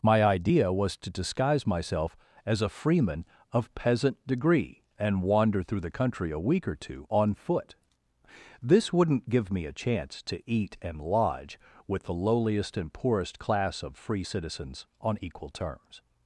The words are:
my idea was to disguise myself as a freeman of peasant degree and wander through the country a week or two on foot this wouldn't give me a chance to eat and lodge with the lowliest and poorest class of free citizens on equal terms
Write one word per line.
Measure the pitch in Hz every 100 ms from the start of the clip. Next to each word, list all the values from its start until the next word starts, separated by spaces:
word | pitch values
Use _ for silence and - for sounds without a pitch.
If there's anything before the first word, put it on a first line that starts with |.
my | 113 110
idea | 104 98 92 170 95
was | 95 98 -
to | -
disguise | 92 90 - 131 147 -
myself | 87 - 85 82 - _ -
as | - 107
a | 104
freeman | - 151 175 107 76 - _ _
of | 120 113
peasant | - 120 120 135 -
degree | - 127 151 165 92 - _ _
and | 104 95
wander | 92 107 110 101
through | 87 101
the | 85
country | - 127 - 87
a | 76
week | 98 180 -
or |
two | 82 - 65 -
on | 104 107
foot | 101 - 175 - - _ _ _ _ _ - - -
this | 120 202 -
wouldn't | 175 170 135 -
give | 123 98
me | 95
a | 76
chance | - - 110 71 -
to | - 90
eat | - 113 98 -
and | 87 78
lodge | 76 104 104 65 73 - - - -
with | 95
the | -
lowliest | 87 98 120 110 104 95 -
and | 80
poorest | - 127 107 87 -
class | - 101 95 -
of | 71
free | 71 - 104
citizens | 92 101 80 - 67 65 - _
on | 117 104
equal | 85 - 73
terms | - 87 67 _ - _ _